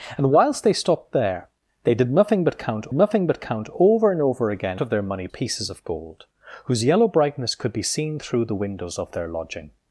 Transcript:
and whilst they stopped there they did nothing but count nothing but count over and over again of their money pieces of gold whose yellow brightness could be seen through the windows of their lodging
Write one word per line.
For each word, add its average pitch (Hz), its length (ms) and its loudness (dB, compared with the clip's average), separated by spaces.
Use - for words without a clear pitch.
and 135 140 4
whilst 220 320 4
they 208 100 4
stopped - 380 -2
there 98 380 -2
they 123 100 4
did 120 180 2
nothing 190 320 2
but 151 140 0
count 110 360 -6
nothing 196 320 2
but 156 140 0
count 110 340 -6
over 214 380 4
and 170 100 -2
over 123 300 2
again 95 300 -4
of 127 100 -4
their 107 120 0
money 95 260 -6
pieces - 420 -6
of 92 160 -14
gold 82 400 -10
whose 113 200 0
yellow 196 240 4
brightness 147 460 0
could - 180 -4
be 107 100 -4
seen 151 360 -4
through 120 280 -2
the 110 80 -4
windows 95 440 -6
of 90 140 -8
their 85 160 -6
lodging 82 440 -10